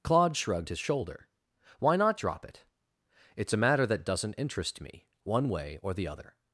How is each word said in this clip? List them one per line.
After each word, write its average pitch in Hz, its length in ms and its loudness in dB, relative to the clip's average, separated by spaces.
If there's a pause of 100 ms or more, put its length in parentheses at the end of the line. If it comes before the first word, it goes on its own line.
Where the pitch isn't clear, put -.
Claude 165 320 6
shrugged 85 340 -2
his 87 100 -4
shoulder. 120 480 -4 (520)
"Why 156 160 4
not 208 220 2
drop - 300 -4
it? - 200 -20 (720)
It's - 180 -2
a 107 40 2
matter 131 280 4
that 104 200 0
doesn't 98 280 -2
interest - 480 -6
me, - 260 -16 (160)
one 120 260 0
way 76 320 -4
or 95 120 -4
the 90 140 -2
other." - 280 -12 (180)